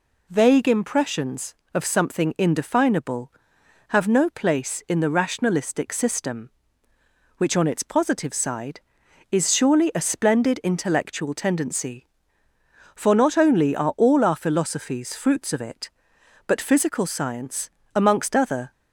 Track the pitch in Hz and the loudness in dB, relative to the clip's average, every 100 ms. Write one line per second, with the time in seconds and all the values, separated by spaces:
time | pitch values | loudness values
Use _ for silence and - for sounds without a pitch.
0 | _ _ _ 180 233 269 247 214 196 285 | _ _ _ 4 6 6 4 0 0 -2
1 | 294 - 131 131 - _ _ 180 - 202 | 0 -4 -6 -8 -12 _ _ -6 -2 0
2 | 175 - 160 - 180 156 - 240 269 185 | 0 -2 -2 0 2 2 0 2 2 0
3 | - 123 123 _ _ _ _ _ _ 214 | -2 -8 -10 _ _ _ _ _ _ 0
4 | 196 240 330 - 190 143 131 - - 170 | 2 2 2 0 0 0 -4 -12 -4 0
5 | 156 165 185 - 240 165 - - - - | 2 0 -2 -2 0 0 -2 -8 -8 -4
6 | 240 - 135 117 117 _ _ _ _ _ | -4 -4 -8 -10 -14 _ _ _ _ _
7 | _ _ _ _ 180 180 160 - - 302 | _ _ _ _ -2 2 0 -2 -2 -2
8 | 330 - 143 - 139 120 123 - _ _ | -2 -4 -6 -6 -6 -6 -10 -14 _ _
9 | _ _ _ 196 - - 262 302 330 170 | _ _ _ -2 0 2 4 4 2 0
10 | - - 214 226 247 254 185 180 196 156 | -4 0 2 4 2 0 -2 -2 0 -2
11 | - - 143 143 196 175 135 - 135 123 | -2 -8 -8 -4 -2 -2 -4 -6 -8 -12
12 | _ _ _ _ _ _ _ _ - - | _ _ _ _ _ _ _ _ -20 -2
13 | 208 214 269 - 311 214 143 143 151 - | 2 4 4 4 4 4 2 0 -2 2
14 | 233 285 208 156 170 156 156 151 - 123 | 4 4 2 0 -2 -2 -2 -8 -8 -8
15 | 123 - 262 269 - 135 113 - - _ | -8 -2 0 0 -2 -8 -8 -12 -18 _
16 | _ _ _ _ - - - 277 320 - | _ _ _ _ -4 -4 2 2 2 -4
17 | 180 - 135 120 131 - - _ _ 208 | -6 -4 -6 -6 -8 -10 -10 _ _ 2
18 | 208 208 - 254 262 127 127 _ _ | 2 2 0 0 0 -4 -8 _ _